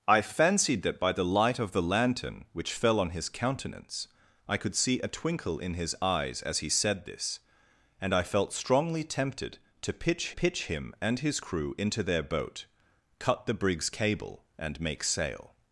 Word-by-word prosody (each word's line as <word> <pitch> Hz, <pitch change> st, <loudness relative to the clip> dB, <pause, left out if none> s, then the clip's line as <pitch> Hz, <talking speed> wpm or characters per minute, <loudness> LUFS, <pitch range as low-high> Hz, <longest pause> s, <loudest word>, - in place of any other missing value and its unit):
"I 110 Hz, -, +9 dB
fancied 165 Hz, -, +4 dB
that -, -, -1 dB
by 90 Hz, +1 st, +4 dB
the 95 Hz, 0 st, 0 dB
light 105 Hz, +7 st, +4 dB
of 110 Hz, -6 st, -2 dB
the 100 Hz, -, +3 dB
lantern 120 Hz, +8 st, +1 dB
which -, -, -3 dB
fell 115 Hz, -2 st, +4 dB
on 85 Hz, -, +1 dB
his 80 Hz, -3 st, -4 dB
countenance, 130 Hz, +2 st, -4 dB, 0.4 s
I -, -, +1 dB
could -, -, -5 dB
see 130 Hz, -1 st, +4 dB
a -, -, -3 dB
twinkle 160 Hz, 0 st, -3 dB
in 90 Hz, -1 st, -5 dB
his 85 Hz, -2 st, -2 dB
eyes 75 Hz, -10 st, 0 dB
as -, -, 0 dB
he 75 Hz, -, -5 dB
said 100 Hz, +2 st, +3 dB
this, -, -, -4 dB, 0.6 s
and 95 Hz, 0 st, -1 dB
I 90 Hz, -1 st, +5 dB
felt 100 Hz, +3 st, 0 dB
strongly 155 Hz, +5 st, +2 dB
tempted 135 Hz, -4 st, -4 dB, 0.2 s
to -, -, -3 dB
pitch 170 Hz, +1 st, -1 dB
pitch 180 Hz, 0 st, 0 dB
him 75 Hz, -7 st, -5 dB
and 115 Hz, +5 st, 0 dB
his 150 Hz, -2 st, 0 dB
crew 70 Hz, -3 st, -4 dB
into 105 Hz, +1 st, 0 dB
their 85 Hz, -4 st, +1 dB
boat, 70 Hz, -, -4 dB, 0.5 s
cut -, -, 0 dB
the -, -, 0 dB
brig's 90 Hz, -5 st, +1 dB
cable 105 Hz, -1 st, -2 dB
and 80 Hz, -2 st, -6 dB
make 80 Hz, -4 st, -3 dB
sail. -, -, -1 dB
105 Hz, 185 wpm, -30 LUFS, 85-130 Hz, 0.6 s, I